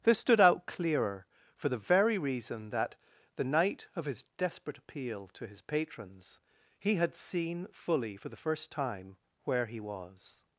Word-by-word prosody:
This 230 Hz, -1 st, +7 dB
stood 230 Hz, -3 st, +6 dB
out 180 Hz, -1 st, +9 dB
clearer 105 Hz, -, -1 dB, 0.3 s
for 145 Hz, -, -1 dB
the 125 Hz, -, -1 dB
very 195 Hz, -, +5 dB
reason 120 Hz, -7 st, -4 dB
that, -, -, -1 dB, 0.4 s
the -, -, -1 dB
night 160 Hz, +9 st, +2 dB
of 170 Hz, -4 st, -4 dB
his 135 Hz, -7 st, -5 dB
desperate 165 Hz, -5 st, -3 dB
appeal 115 Hz, -12 st, -8 dB
to -, -, -9 dB
his 100 Hz, -1 st, -16 dB
patrons, 95 Hz, -11 st, -5 dB, 0.4 s
he 210 Hz, +1 st, +2 dB
had 170 Hz, -2 st, +1 dB
seen 175 Hz, +1 st, -3 dB
fully 120 Hz, -, -1 dB
for 100 Hz, -, -10 dB
the -, -, -13 dB
first 155 Hz, -1 st, -3 dB
time 100 Hz, -10 st, -4 dB, 0.3 s
where 125 Hz, -3 st, +1 dB
he 115 Hz, +1 st, -9 dB
was. 95 Hz, -3 st, -11 dB
140 Hz, 165 wpm, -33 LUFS, 105-170 Hz, 0.4 s, out